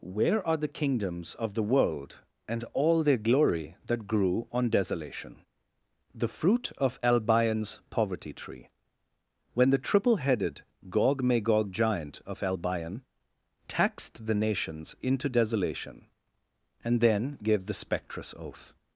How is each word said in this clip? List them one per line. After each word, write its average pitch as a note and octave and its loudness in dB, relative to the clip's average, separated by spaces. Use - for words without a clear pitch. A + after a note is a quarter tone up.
Where A#2+ 0
are D#3+ 0
the D3 -4
Kingdoms G#2 -2
of A2 -4
the A2 0
World G#2 0
and A#2 -4
all D#3+ 2
their C#3+ 4
glory G#2+ 2
that A#2 -2
grew G2+ 2
on B2 0
Desolation, E2+ -2
The A2+ -2
Fruit A3+ 0
of C3 0
Albion's A2+ 2
Poverty F#2 -2
Tree, - -14
when B2+ 4
the C3+ 4
Triple G3+ 2
Headed B2 -2
Gog B2+ 2
Magog A2 2
Giant F#2 -2
Of G2 -8
Albion F2+ -2
Taxed - -2
the A2 0
Nations G2+ -2
into C3 0
Desolation, G#2 0
and A#2+ 0
then A2+ 2
gave G#2 2
the G2+ -2
Spectrous - -4
Oath? - -12